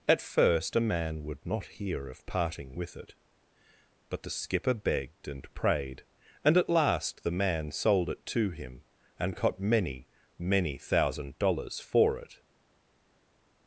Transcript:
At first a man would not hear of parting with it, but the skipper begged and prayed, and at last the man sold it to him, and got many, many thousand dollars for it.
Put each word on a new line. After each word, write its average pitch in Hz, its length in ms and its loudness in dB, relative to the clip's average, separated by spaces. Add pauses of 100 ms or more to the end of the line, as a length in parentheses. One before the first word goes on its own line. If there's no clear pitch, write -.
At 165 140 4
first - 540 2
a 117 60 4
man 82 420 0
would 73 220 -8
not 98 200 -2
hear 78 420 -6
of - 180 -14
parting 78 540 -4
with 87 200 -6
it, - 180 -14 (960)
but - 140 -6
the - 80 -10
skipper - 440 -2
begged 76 540 -4
and 69 260 -10
prayed, 71 500 -2 (400)
and 165 120 6
at 170 140 2
last 135 520 0
the 85 80 0
man 85 420 -2
sold 95 360 2
it - 180 -6
to 110 240 0
him, 64 340 -12 (340)
and 90 160 -2
got - 260 0
many, 95 480 0 (300)
many 87 400 0
thousand 71 600 0
dollars 76 420 0
for 92 380 4
it. - 160 -14 (1300)